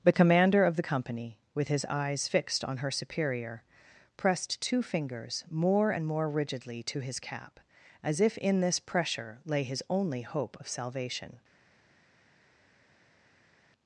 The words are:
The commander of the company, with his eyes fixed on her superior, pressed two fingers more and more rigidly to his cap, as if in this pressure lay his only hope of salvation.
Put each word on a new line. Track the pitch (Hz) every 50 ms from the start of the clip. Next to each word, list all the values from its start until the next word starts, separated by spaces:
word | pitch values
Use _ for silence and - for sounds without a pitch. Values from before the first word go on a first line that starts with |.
| _
The | 175
commander | 170 - 180 170 170 175 185 190 190 202 190
of | 175 165
the | 160
company, | 165 - 156 131 123 - 120 117 117 117 107 _ _ _ _
with | 147 143
his | - 147 139 - -
eyes | 143 143 143 143 143 135 -
fixed | - - 165 143 - - - -
on | - 135
her | 123 139 139
superior, | - - - _ - 170 160 139 127 120 117 113 113 113 _ _ _ - - - - - - _ _
pressed | - - 196 180 - - - - -
two | - - 247 254 233
fingers | - - 165 147 131 127 113 117 123 - - - -
more | 160 160 170 185 196 208 214 214
and | - 165 160
more | 156 156 156 156 151
rigidly | 147 151 147 135 139 123 120 123 117 120 117
to | - - 147
his | 123 131 123 -
cap, | - - 131 - 123 - _ - _ _ _ _ - - - _ -
as | 147 156 147
if | 208 226 -
in | - - 196 196 185
this | 180 180 165 -
pressure | _ - - 180 160 - - - 117 113 107 127 _
lay | 160 151 143 135
his | 110 135 127 - -
only | 180 190 202 175 131 123
hope | 117 - - 151 123 107 - -
of | -
salvation. | - - - 123 123 127 135 127 123 - - - - - 117 _ _ _ _ _ _ _ _ _ _ _ _ _ _ _ _ _ _ _ _ _ _ _ _ _ _ _ _ _ _ _ _ _ _ _ _ _ _ _ _ _ _ _ _ _ _ _ _ _